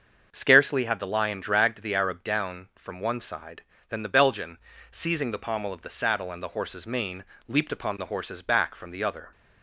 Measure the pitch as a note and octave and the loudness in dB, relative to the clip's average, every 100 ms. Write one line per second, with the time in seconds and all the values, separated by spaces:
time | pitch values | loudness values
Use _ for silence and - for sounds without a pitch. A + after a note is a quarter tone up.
0 | _ _ _ - - C#3 C#3 C#3 A#2 G#2+ | _ _ _ -4 8 8 8 0 0 -2
1 | F#2+ G#2+ G#2+ G2 F#2 G#2 A2+ A2 G#2 G2 | 0 0 0 -2 2 4 4 2 -2 0
2 | F#2+ E2+ G#2+ G#2+ F#2+ F2+ F#2 _ - F2+ | 0 -2 -2 0 0 -6 -14 _ -12 -4
3 | A2 A#2+ - E2 D#2+ E2+ _ _ _ A2 | -2 -2 -6 -10 -10 -16 _ _ _ -6
4 | G#2+ C3 C#3 G#2+ E2+ E2+ - - - - | 0 4 4 2 -10 -12 -20 -20 -14 -4
5 | E3 E3 C3 G#2 - A2 G#2 F#2 - - | -2 0 -2 -2 -2 -2 -2 -6 -8 -2
6 | A#2 G#2 F2+ F2 F2+ A2 F#2+ F#2 A2 B2 | 0 0 -4 -6 -4 -4 -4 -6 -4 -4
7 | G2+ F2+ - - - C3 D3+ C#3+ A2+ G2+ | -4 -8 -14 -20 -2 -2 0 -4 -2 -4
8 | F#2 G2+ - F2+ F2+ A#2 F2 - F2 F#2 | -4 -4 -4 -8 0 2 2 -6 -12 -2
9 | G#2 E2 - _ _ _ | -2 -4 -16 _ _ _